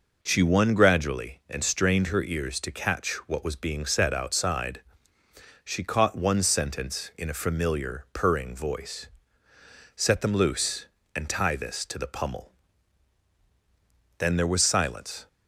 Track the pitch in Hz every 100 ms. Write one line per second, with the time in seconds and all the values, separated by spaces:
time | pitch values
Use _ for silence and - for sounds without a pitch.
0 | _ _ - - 85 92 110 107 101 87
1 | 76 64 58 - - 69 - - 92 95
2 | 90 - 62 80 67 - - - - 87
3 | - - - 76 80 71 82 73 71 -
4 | 76 65 65 - 92 71 64 - _ _
5 | _ _ _ - - - - - 92 113
6 | 110 82 92 98 90 - 71 69 65 -
7 | - - 80 73 90 82 85 78 65 64
8 | - - 95 78 62 62 76 64 - -
9 | - - _ _ _ - - - - -
10 | - 104 117 101 85 64 - - - _
11 | _ - 76 - 95 71 62 - - -
12 | 62 - 71 58 - _ _ _ _ _
13 | _ _ _ _ _ _ _ _ _ _
14 | _ _ 85 87 85 90 - 98 73 53
15 | - - - _